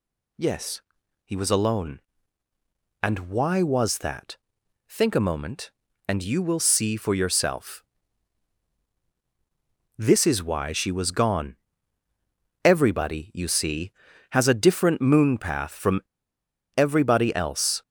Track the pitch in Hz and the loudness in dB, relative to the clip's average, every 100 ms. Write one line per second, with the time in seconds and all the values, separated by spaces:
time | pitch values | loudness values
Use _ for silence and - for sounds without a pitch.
0 | _ _ _ - 160 92 - - _ _ | _ _ _ -6 -4 -4 -8 -12 _ _
1 | _ _ _ 95 98 101 110 110 80 69 | _ _ _ -6 0 2 2 -2 -6 -12
2 | _ _ _ _ _ _ _ _ _ _ | _ _ _ _ _ _ _ _ _ _
3 | 104 104 90 104 147 190 170 131 110 - | -4 -4 -4 -2 -2 0 0 0 0 -2
4 | 80 65 - - _ _ _ _ _ - | -6 -8 -16 -20 _ _ _ _ _ -2
5 | 220 165 98 78 76 135 - _ _ _ | 0 2 0 -2 -6 -12 -16 _ _ _
6 | - 98 90 151 170 165 - - 110 107 | -4 -4 -2 -2 -2 0 0 0 0 -2
7 | - 95 90 - 76 64 - - _ _ | 0 0 0 0 -2 -6 -12 -20 _ _
8 | _ _ _ _ _ _ _ _ _ _ | _ _ _ _ _ _ _ _ _ _
9 | _ _ _ _ _ _ _ _ _ - | _ _ _ _ _ _ _ _ _ -4
10 | 113 196 - 107 82 78 73 78 95 90 | 2 4 4 0 -2 -4 -4 -4 -4 -2
11 | 87 90 113 92 71 - _ _ _ _ | -2 0 0 0 -4 -12 _ _ _ _
12 | _ _ _ _ _ _ 170 175 131 80 | _ _ _ _ _ _ 2 4 2 2
13 | 78 78 85 87 87 - 82 76 92 _ | -4 -6 -10 -8 -4 -2 -2 -6 -8 _
14 | _ - _ 127 131 113 170 - 175 160 | _ -20 _ 0 2 6 4 4 0 2
15 | 131 151 143 123 87 71 73 - 101 95 | 4 4 4 0 -4 -6 -6 -2 0 0
16 | _ _ _ _ _ _ _ - 143 151 | _ _ _ _ _ _ _ 0 2 2
17 | 127 117 117 90 80 - - - _ | 4 2 2 0 -4 -2 -4 -4 _